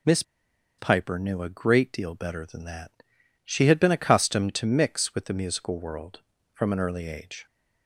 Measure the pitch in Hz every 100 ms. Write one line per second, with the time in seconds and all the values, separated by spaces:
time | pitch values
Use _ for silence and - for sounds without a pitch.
0 | - 165 - _ _ _ _ _ - 92
1 | - 90 98 92 87 90 113 120 127 -
2 | 87 85 87 85 80 82 85 82 76 _
3 | _ _ _ _ - - 139 156 180 170
4 | - 110 - 110 98 - 110 131 147 -
5 | - - - 95 92 - - 87 85 78
6 | 80 - _ _ _ - 104 95 90 90
7 | 82 78 - - - _ _ _